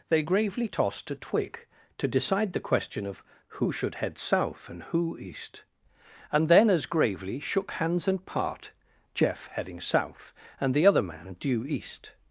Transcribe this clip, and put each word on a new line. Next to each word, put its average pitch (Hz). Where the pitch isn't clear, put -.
They 156
gravely 202
tossed -
a 139
twig -
to 143
decide 190
the -
question -
of 98
who 160
should -
head 95
south -
and 90
who 170
east; -
and 151
then 202
as 165
gravely 110
shook -
hands 170
and 190
part, -
Jeff -
heading 90
south -
and 131
the 151
other 156
man 85
due 127
east. -